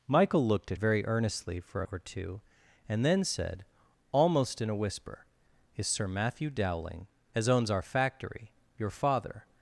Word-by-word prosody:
Michael 160 0 +5
looked 105 -3 +1
at 95 - -4
very 105 +1 +2
earnestly 110 -6 -1
for 95 +2 -7
a 95 - -5
or 95 - -6
two, 95 +2 -9 0.5
and 110 +4 0
then 185 +5 +5
said, 95 - -3 0.5
almost 145 -4 +4
in 110 - -1
a 105 - -1
whisper," 105 -1 -6 0.5
Is - - -3
Sir 110 - +1
Matthew 120 +11 -2
Dowling, 90 -5 -4 0.3
as 115 +1 +1
owns 120 -3 +4
our 95 -2 +1
factory, 130 -4 -2 0.2
your 105 -3 -3
father 135 +3 -1
110 Hz, 160 wpm, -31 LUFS, 95-130 Hz, 0.5 s, Michael